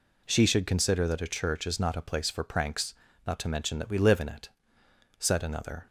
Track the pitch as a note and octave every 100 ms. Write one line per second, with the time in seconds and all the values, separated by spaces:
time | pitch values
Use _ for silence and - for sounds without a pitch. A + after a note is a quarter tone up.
0 | _ _ - - G#2+ G#2 F#2 F2+ - F2+
1 | E2+ E2 E2+ - F2 D#2 F2+ E2+ F2 -
2 | - D#2 - - D#2+ F2+ D2 - - -
3 | _ _ - E2 E2+ D#2 - D#2 - G2+
4 | G#2 G2 D2 D2 - _ _ _ _ _
5 | _ _ - F2 E2 D2+ - D#2 -